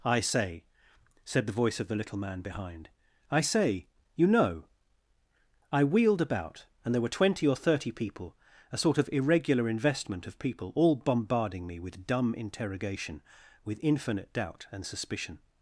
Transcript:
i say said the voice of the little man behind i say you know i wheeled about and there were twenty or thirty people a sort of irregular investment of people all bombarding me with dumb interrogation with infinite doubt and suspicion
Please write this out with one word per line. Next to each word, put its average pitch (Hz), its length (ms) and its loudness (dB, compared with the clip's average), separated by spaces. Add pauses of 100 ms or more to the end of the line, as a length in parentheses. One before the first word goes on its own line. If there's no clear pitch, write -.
i 120 160 4
say 92 440 -2 (600)
said 127 220 0
the 107 80 -4
voice 113 260 0
of 101 80 -4
the 110 80 -2
little 107 220 -4
man 98 240 -6
behind 90 480 -10 (400)
i 143 120 2
say 139 440 0 (300)
you 160 100 6
know 185 400 4 (1040)
i 143 120 4
wheeled 202 380 4
about 101 440 -2 (180)
and 120 80 -2
there 120 120 2
were 120 60 0
twenty 190 380 2
or 135 100 6
thirty 143 360 0
people 95 460 -8 (340)
a 117 60 -6
sort 151 200 2
of 139 140 2
irregular 139 560 2
investment 110 580 -2
of - 140 -14
people 104 340 -6
all 156 220 4
bombarding 110 720 0
me 85 120 -10
with 90 280 -10
dumb 123 260 0
interrogation 98 880 -6 (440)
with 107 160 -6
infinite 143 500 -2
doubt 95 400 -6
and 95 160 -10
suspicion - 540 -10 (220)